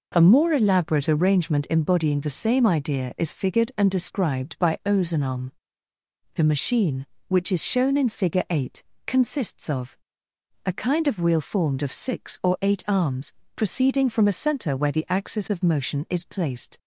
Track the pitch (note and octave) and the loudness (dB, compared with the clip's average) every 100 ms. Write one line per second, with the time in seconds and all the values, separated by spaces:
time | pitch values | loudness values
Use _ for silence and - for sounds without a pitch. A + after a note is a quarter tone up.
0 | _ F3 E3 C4 E4 D4 G#3 F#3 E3 D3+ | _ 4 6 6 4 2 4 2 2 0
1 | C#3+ D3+ F3+ G3 D#3+ D3 C#3+ E3 D#3 F3 | 2 2 2 2 2 -2 0 0 2 0
2 | D#3 C#3+ C#3+ - A3 B3+ A#3 D#3+ C#3 C#3 | 2 0 -2 -2 0 2 2 2 -2 -4
3 | B2+ - E3 - G3 A3+ A3+ - G3+ F#3 | -4 -4 -6 -2 -2 0 -2 0 0 0
4 | - - E3 C3 C3 - E3+ D#3 G3+ G3+ | -4 -2 -2 -2 -6 -2 -2 0 0 0
5 | E3+ D#3+ C3+ B2+ B2+ _ _ _ _ _ | 0 0 -2 -4 -8 _ _ _ _ _
6 | _ _ _ - D#3 D3+ - B3 F#3 C3 | _ _ _ 0 0 2 0 0 0 -2
7 | C#3 - _ F#3 F3+ F3+ - B3 C4 C#4 | -8 -18 _ -2 0 -2 0 0 0 2
8 | C4 - F3 F#3 - D#3 C3 - _ - | 0 0 -2 -2 -2 -2 -2 -10 _ -16
9 | - C4 A#3+ D4+ A3+ - - C3+ B2 _ | -2 0 0 0 -4 -4 -4 -4 -6 _
10 | _ _ _ _ _ _ - F#3 A3+ D#4 | _ _ _ _ _ _ -6 -4 -2 0
11 | D4+ G#3 E3+ D#3+ - G3+ D#3 C3+ C#3 - | 0 0 0 0 0 -2 0 0 -2 -2
12 | - - - - F3+ F3+ G3 G3+ - G3 | -4 -4 -6 -4 -2 0 0 -2 0 0
13 | D#3 B2+ - - - - G#3+ - C4 C4+ | 0 -2 -8 -12 -20 -4 -2 2 0 2
14 | C4 A3+ G3+ G3 D4+ D4 D#3+ C3+ D3 D3+ | 0 2 2 2 -2 -2 -4 -2 0 -2
15 | - G3+ - G#3+ - F#3 F3 D3+ - C#3 | -2 -4 -2 -6 -4 0 2 0 -2 -4
16 | - F3 - - D#3 B2 - - | -2 -4 -4 -4 -4 -4 -10 -14